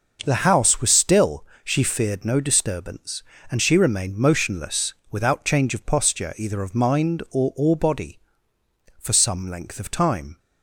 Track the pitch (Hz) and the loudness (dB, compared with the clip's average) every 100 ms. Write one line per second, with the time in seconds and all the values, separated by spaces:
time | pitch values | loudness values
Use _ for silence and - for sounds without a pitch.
0 | _ _ - 113 127 196 - - 117 - | _ _ -2 0 4 4 2 0 4 4
1 | - 196 117 73 - - - - 127 - | 6 4 4 -2 -14 -18 -4 -2 -2 -2
2 | 107 101 104 135 139 120 - 90 85 - | -2 -2 -2 -2 0 0 -2 -8 -10 -14
3 | - - - - - 120 - 175 170 98 | -12 -14 -14 -20 -6 -2 2 4 4 0
4 | 95 98 135 160 - 92 71 - - - | -4 0 2 2 0 -6 -6 -4 -4 -8
5 | _ 107 117 147 - 147 131 113 - 147 | _ -2 0 0 0 0 2 -2 0 0
6 | - - 85 85 107 101 95 110 123 143 | 0 -2 -8 -8 -6 -4 -4 0 2 2
7 | 165 165 - 135 131 - 151 160 156 139 | 0 -4 -4 -2 -2 0 0 2 0 -2
8 | 78 - _ _ _ _ _ _ _ - | -8 -14 _ _ _ _ _ _ _ -12
9 | - - - 92 92 87 - - 98 - | -2 2 2 -2 -6 -8 -10 -12 -10 -2
10 | 170 98 69 78 _ _ | 0 0 -8 -18 _ _